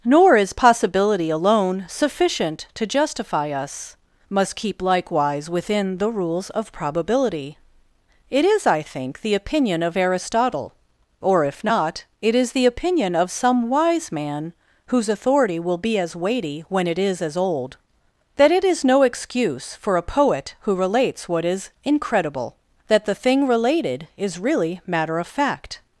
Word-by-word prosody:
Nor 325 +10 +8
is 200 -4 +3
possibility 205 -7 +3
alone 190 +3 +2
sufficient 295 - -1
to 225 - -4
justify 235 - -1
us; 140 0 -8 0.3
must 195 -1 0
keep 200 -4 -6
likewise 160 -5 0
within 190 +2 -2
the 205 +2 +1
rules 185 -4 -4
of 220 +1 -5
probability. 165 - -2 0.7
It 270 +4 +3
is, 415 +2 +3
I 155 - +4
think, 135 -2 -10
the 215 -2 0
opinion 200 - 0
of 170 0 -2
Aristotle; 190 +7 0 0.5
or 180 -4 +3
if 140 0 -6
not, 215 -7 0
it 225 +2 +1
is 250 -1 +2
the 260 -2 +2
opinion 275 - +1
of 175 +2 +2
some 250 +3 +1
wise 320 +4 +1
man, 150 +1 -6 0.3
whose 245 -3 0
authority 225 -3 +2
will 175 +1 -2
be 220 +3 -1
as 170 -2 -4
weighty 170 - -4
when 190 -2 -1
it 165 0 -2
is 190 -1 -1
as 160 -1 -4
old, 155 -9 -2 0.6
"That 290 +2 +8
it 370 +2 +3
is 350 -6 +2
no 265 +1 +6
excuse 245 - -2
for 200 -5 -1
a 170 - -4
poet 275 - +1
who 205 - 0
relates 190 +3 0
what 170 -1 -1
is 185 +2 -3
incredible, 200 - -1 0.3
that 215 -1 +3
the 205 - 0
thing 260 +6 +2
related 235 - 0
is 190 -2 -5
really 185 - -1
matter 165 -2 -1
of 170 - -5
fact." 285 +1 -3
195 Hz, 155 wpm, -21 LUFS, 170-250 Hz, 0.7 s, Nor